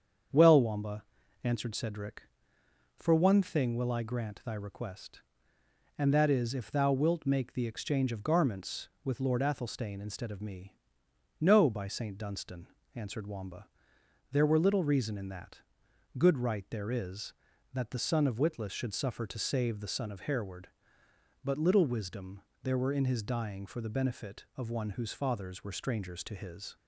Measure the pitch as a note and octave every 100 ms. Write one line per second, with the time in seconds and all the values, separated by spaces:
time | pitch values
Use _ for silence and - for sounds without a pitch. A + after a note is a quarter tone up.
0 | _ _ _ C#3 E3 D3+ A2+ G#2 G#2 G#2
1 | _ _ _ _ A#2+ A#2+ A#2 - A2+ G#2
2 | G#2 - _ _ _ _ _ _ _ _
3 | - E3 F3+ G3+ F#3 D#3 B2+ A#2+ B2 A#2+
4 | A2+ B2 A2 G#2 - G#2+ G2+ - A2 F#2
5 | - - _ _ _ _ _ _ _ -
6 | C#3+ D3 D3+ C3+ A#2 C3 - C#3+ C#3 C3+
7 | D#3 E3+ C#3 C#3 B2 - A#2 - - C#3
8 | C3 A2+ G#2 E3+ C#3+ G2 - - - _
9 | C#3 B2 C3 B2 C#3 D3 A#2+ - A2 G2
10 | G#2 - A2+ G2 G#2+ F#2 F#2 _ _ _
11 | _ _ _ _ E3 G#3+ D3 G#2 G2 -
12 | A2 G2 G#2 G2 - F2 E2+ _ _ A#2
13 | G#2 - G2+ G2+ F#2+ F2 G2+ _ _ _
14 | _ _ _ C#3 D3+ D#3 F#3 G3+ D3 C#3
15 | G#2+ G#2 F#2+ F#2 - - _ _ _ _
16 | _ B2+ F3 C#3+ A#2+ G#2+ - A2 G#2 B2
17 | F#2 G2 - _ _ _ _ C3 B2 B2+
18 | - D#3 C#3+ A2+ D#3+ - G2+ - A#2 -
19 | C3+ - A2 A2 - C3+ A#2+ G#2+ G2+ -
20 | A2 G2 - C3+ G2 F2+ F#2 _ _ _
21 | _ _ _ _ C3 C#3 D#3+ G3+ D3 A#2
22 | F#2 G2+ F#2 F#2+ _ _ C3 B2+ C3 C#3+
23 | C3 A#2+ G#2+ A#2+ A2 G2 G2 B2 A2+ A#2+
24 | C3 - G2+ - - - A#2 A#2 G#2+ G2+
25 | A2+ - C3+ A2+ F#2 F#2 G#2 - - A2+
26 | F#2 F2 - G2 G2 F2 - -